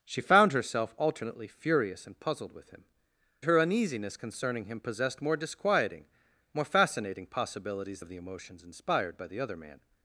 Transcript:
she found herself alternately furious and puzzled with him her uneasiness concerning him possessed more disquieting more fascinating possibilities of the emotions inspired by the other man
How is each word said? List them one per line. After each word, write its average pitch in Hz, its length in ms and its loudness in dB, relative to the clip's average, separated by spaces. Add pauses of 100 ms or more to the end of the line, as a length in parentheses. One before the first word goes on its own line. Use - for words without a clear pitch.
she - 160 -4
found 196 300 10
herself 117 460 -2
alternately 117 500 -4
furious 123 580 0
and 101 140 -16
puzzled 120 320 -4
with 80 200 -20
him - 140 -20 (580)
her 165 160 6
uneasiness 160 560 0
concerning 120 500 -4
him 110 140 -8
possessed 127 420 -4
more 156 140 2
disquieting 147 680 0 (480)
more 147 100 0
fascinating 104 640 0
possibilities 98 760 -6
of 87 100 -14
the 90 80 -10
emotions 90 460 -12
inspired 90 540 -2
by 90 100 -10
the 92 140 -8
other 110 160 -4
man 76 240 -18 (240)